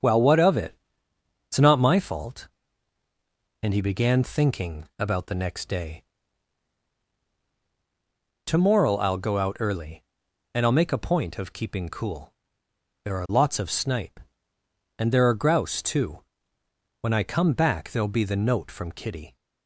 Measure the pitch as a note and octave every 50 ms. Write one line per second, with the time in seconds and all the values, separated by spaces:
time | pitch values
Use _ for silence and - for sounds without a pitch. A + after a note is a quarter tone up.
0 | - B2 A2 A2+ A#2 C#3 D3+ D#3+ E3 G3 E3+ A2+ E2 E2 - _ _ _ _ _
1 | _ _ _ _ _ _ _ _ _ _ - - C#3 D3 D3+ B2 B2 B2+ E3 G3+
2 | - - F#2 D#2 - B2+ - - - _ _ _ _ _ _ _ _ _ _ _
3 | _ _ _ _ _ _ _ _ _ _ _ _ - G#2+ G2 G2+ F#2+ G2+ F#2+ -
4 | A#2+ A#2+ B2+ B2+ B2+ - - - D3 C#3+ - - F#2 E2+ E2 D#2 D#2+ _ _ -
5 | A2 G2+ G2 F#2 - - G2 F2+ F#2 F2+ - - - - G2+ F2+ E2+ D#2 D#2+ -
6 | _ _ _ _ _ _ _ _ _ _ _ _ _ _ _ _ _ _ _ _
7 | _ _ _ _ _ _ _ _ _ _ _ _ _ _ _ _ _ _ _ _
8 | _ _ _ _ _ _ _ _ _ - - E3+ F3+ G3 G#3+ G#3+ D#3+ A2 G2+ G2+
9 | G#2 G2 F#2 F#2 F#2 A2+ G2+ G2 G2 F#2+ G2 - A#2 G#2 G2 F2 E2 D#2+ D#2+ -
10 | _ _ _ _ _ _ _ _ _ _ _ A#2+ A#2+ A#2 B2 D3+ E3+ - - A2+
11 | - - F3 E3+ A2 E2 - - F#2+ - _ - A2+ - - G2 F2+ E2+ - -
12 | A#2 G#2+ E2+ - - _ _ _ _ _ _ _ _ _ _ _ _ _ _ _
13 | _ G#2 G2 F#2 F2+ - G2+ B2 D3 C#3+ - - G2 E2 - - - C3+ C3 A#2
14 | F2 - _ - - _ _ _ _ _ _ _ _ _ _ _ _ _ _ -
15 | A2+ A#2 A#2 B2+ B2+ B2 A#2 G#2 - D3+ E3+ D3+ F#2 - - - - - - D3+
16 | A#2+ D#2 D2+ - _ _ _ _ _ _ _ _ _ _ _ _ _ _ _ _
17 | - A2+ A2+ G#2+ G2+ - - E3 F3+ F3 B2 - E3 D3+ G2 E2 - - - A#2+
18 | G#2+ G#2 G2+ A#2 G#2+ F#2+ G2+ G2+ G#2 A#2+ B2+ G2 - - - - F2+ E2+ - -
19 | - A2+ F2+ D#2+ D2+ - _ _ _ _ _ _ _